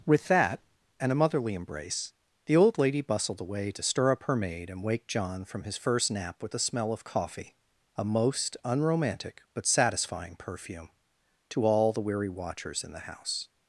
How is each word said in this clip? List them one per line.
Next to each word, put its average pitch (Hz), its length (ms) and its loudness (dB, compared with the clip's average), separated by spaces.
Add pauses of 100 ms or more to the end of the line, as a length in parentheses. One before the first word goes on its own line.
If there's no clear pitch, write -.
With 151 260 4
that 147 320 4 (380)
and 131 120 0
a 131 40 2
motherly 147 380 2
embrace, 85 600 -8 (340)
the 151 100 6
old 208 220 8
lady 139 220 2
bustled 107 380 -2
away 101 320 -4
to - 120 -8
stir 131 280 4
up 131 120 0
her 139 120 0
maid 87 360 -4
and 92 120 -8
wake 110 220 -2
John 92 400 -4
from 98 180 -10
his 104 140 -8
first 120 320 0
nap 92 320 -6
with 110 120 -8
the 123 80 -6
smell 113 340 -2
of - 100 -8
coffee, - 520 -4 (420)
a 101 80 -2
most 113 580 0
unromantic 147 760 -2 (120)
but 107 120 -6
satisfying 90 680 2
perfume 87 540 -12 (600)
to 117 160 0
all 110 260 6
the 110 80 -2
weary 101 300 -2
watchers 87 520 -8
in 80 100 -12
the 82 80 -12
house. - 500 -10 (180)